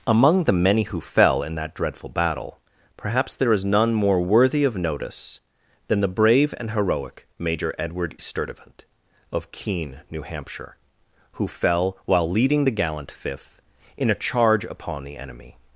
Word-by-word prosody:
Among 140 +11 +5
the - - +4
many 95 +5 +4
who 95 -4 -6
fell 75 - +4
in 80 +2 -6
that 80 0 -6
dreadful - - -5
battle 85 -4 -2 0.4
perhaps 125 +6 -2
there 120 -4 +3
is 100 -3 +1
none 105 +4 +3
more 100 -4 +3
worthy 125 +11 +4
of 130 -6 +2
notice 85 -6 -5 0.5
than 105 -2 +2
the 100 - +3
brave 115 +9 +4
and 115 -2 -5
heroic 95 - -2
Major 85 -2 -2
Edward. 85 -1 -4
Sturtevant, - - -7 0.5
of - - -5
Keene, 80 -8 -5
New 80 -2 -7
Hampshire, - - -10 0.6
who - - -3
fell 90 +2 0
while 90 -3 +2
leading 135 +9 +3
the 135 - +3
gallant 80 - -3
Fifth - - -9 0.4
in - - 0
a - - +2
charge 110 -3 +2
upon 70 - -8
the 70 +1 -11
enemy. 65 -1 -14
95 Hz, 160 wpm, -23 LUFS, 80-115 Hz, 0.6 s, Among